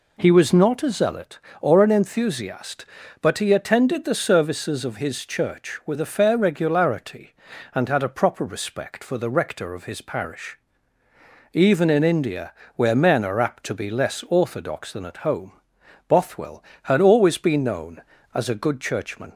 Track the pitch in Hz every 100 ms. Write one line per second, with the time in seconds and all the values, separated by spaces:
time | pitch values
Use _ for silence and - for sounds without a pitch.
0 | _ - 175 175 156 180 202 247 294 196
1 | 127 85 - - - - 147 175 214 214
2 | 196 226 233 135 95 95 - - - -
3 | - - 156 - 208 196 - 226 254 330
4 | 311 233 - 180 156 147 - 139 123 104
5 | 143 127 - - 127 - - - - 147
6 | 151 - 208 233 196 147 160 170 170 101
7 | - - - _ - - - 131 120 139
8 | 131 - 190 - 123 101 - - 71 -
9 | - 127 117 139 - - 90 90 101 110
10 | - - 110 - - - _ _ _ _
11 | _ _ - _ _ 151 196 175 170 147
12 | 160 165 127 90 85 _ - - 117 117
13 | 180 139 98 101 117 - - 104 104 117
14 | 127 - - 175 170 98 85 76 - 110
15 | 87 - 156 127 95 _ _ _ _ _
16 | _ 165 - - 76 76 _ - - 135
17 | 190 233 190 - 180 147 127 90 80 82
18 | _ _ _ 127 117 104 156 139 - 113
19 | - - 82